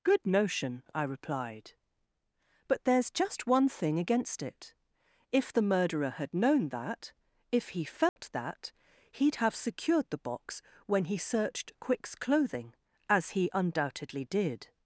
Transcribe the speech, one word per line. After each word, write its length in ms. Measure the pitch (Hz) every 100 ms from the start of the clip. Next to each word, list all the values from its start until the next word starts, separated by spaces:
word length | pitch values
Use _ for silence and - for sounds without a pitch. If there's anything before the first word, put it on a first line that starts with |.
"Good 220 | - 403
notion!" 560 | 190 190 208 - 131 123 -
I 80 | 156
replied. 680 | 143 135 - 135 120 110 - _ _ _ _ _ _ _ _ _ -
"But 180 | 269
there's 260 | - 254 247
just 340 | - 381 -
one 240 | - 254 269
thing 300 | - 156 156
against 420 | 175 240 - -
it. 320 | 139 _ - _ _ _ _ _ _
If 220 | 269 -
the 80 | -
murderer 480 | 202 190 175 156 139
had 240 | - 147
known 360 | 175 240 294 151
that, 440 | 120 131 233 - _ _ _ _
if 180 | 240 -
he 140 | 185
felt 480 | 151 - 330 _ -
that, 400 | 127 123 - - _ _ _ _
he'd 240 | - 285
have 200 | - 226
secured 540 | - 240 - - 330 -
the 140 | 151
box 400 | 123 123 - - _ - -
when 180 | 202
he 140 | 165 202
searched 600 | - 226 214 - - _
Quick's 360 | - 254 -
clothing, 600 | - - 302 277 123 117 _ _ _ -
as 220 | 202 -
he 200 | 196 175
undoubtedly 720 | 190 185 160 143 - 147 139
did." 460 | 131 196 180 117 - _